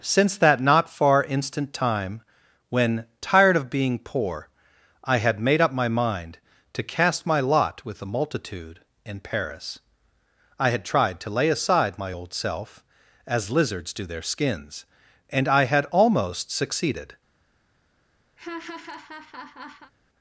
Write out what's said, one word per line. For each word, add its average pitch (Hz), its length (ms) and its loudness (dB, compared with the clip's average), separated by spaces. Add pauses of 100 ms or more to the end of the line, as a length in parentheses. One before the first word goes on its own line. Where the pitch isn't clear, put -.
Since - 360 2
that 147 220 6
not 143 300 4
far 139 340 4
instant 139 500 -4
time 107 500 -2 (460)
when, 117 360 0 (160)
tired 190 340 6
of 135 140 0
being 131 300 -2
poor, 90 500 -4 (540)
I 131 140 2
had 107 220 2
made 139 220 2
up 160 100 4
my 127 160 -2
mind 107 520 -2 (340)
to - 100 -6
cast - 420 0
my 156 140 2
lot 131 460 0
with 107 140 -10
the - 60 -10
multitude 98 760 -6 (240)
in 101 140 -10
Paris, 80 600 -8 (840)
I 131 80 4
had 117 160 -2
tried 104 360 0
to 107 100 -8
lay 127 180 2
aside 147 480 0
my 95 160 -6
old 90 220 -10
self, 95 500 -8 (420)
as 110 240 -2
lizards 110 440 -2
do 101 120 -8
their 82 160 -8
skins, 82 640 -6 (440)
and 135 180 0
I 139 160 4
had 143 220 2
almost 175 680 2
succeeded. - 640 -6 (3000)